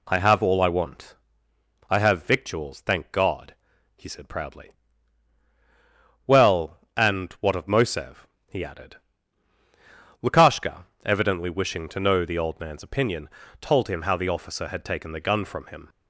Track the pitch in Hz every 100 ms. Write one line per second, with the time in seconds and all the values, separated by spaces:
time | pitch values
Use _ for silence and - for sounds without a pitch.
0 | - 92 101 104 104 92 90 87 80 65
1 | - - _ _ _ _ _ _ _ 101
2 | 107 90 - 127 - 85 71 69 - 92
3 | - 95 92 67 - _ _ _ _ _
4 | - - 73 87 71 - - _ _ _
5 | _ _ _ _ _ _ _ _ _ _
6 | _ _ - 135 117 90 78 - _ -
7 | 110 98 92 - 101 90 95 107 120 -
8 | 65 - _ _ _ 98 73 69 - -
9 | _ _ _ _ _ _ _ _ - -
10 | - _ 120 165 160 - - 82 - _
11 | - 104 104 90 87 85 92 87 80 98
12 | 98 92 85 85 82 - 80 73 98 -
13 | 127 82 76 - - - - 143 107 87
14 | 87 92 90 85 - - 85 90 - 85
15 | 82 80 92 107 98 76 - 76 - _